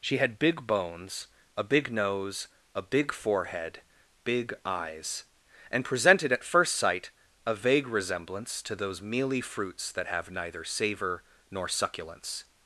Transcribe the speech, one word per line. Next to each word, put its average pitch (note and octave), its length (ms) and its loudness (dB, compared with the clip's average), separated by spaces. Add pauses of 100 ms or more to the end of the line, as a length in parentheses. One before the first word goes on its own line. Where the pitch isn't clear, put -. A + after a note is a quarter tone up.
She - 160 0
had A#2+ 220 0
big D#3 260 2
bones, F#2 600 -2 (280)
a G#2+ 80 -2
big C#3 280 2
nose, G2 560 -2 (260)
a G2+ 80 -2
big C#3 320 0
forehead, F2+ 680 -2 (420)
big A#2+ 300 -2 (120)
eyes, E2 600 -6 (440)
and B2 160 0
presented D3 460 6
at B2 120 2
first - 320 4
sight F#2 360 0 (340)
a A2+ 80 2
vague B2+ 340 4
resemblance F#2+ 760 -4
to A2 120 -4
those F#2+ 260 -4
mealy B2+ 400 0
fruits - 500 -6
that F#2 160 -4
have F2 240 -4
neither E2+ 320 -8
savor G2 600 -2 (280)
nor F#2 160 -4
succulence. - 760 -6 (200)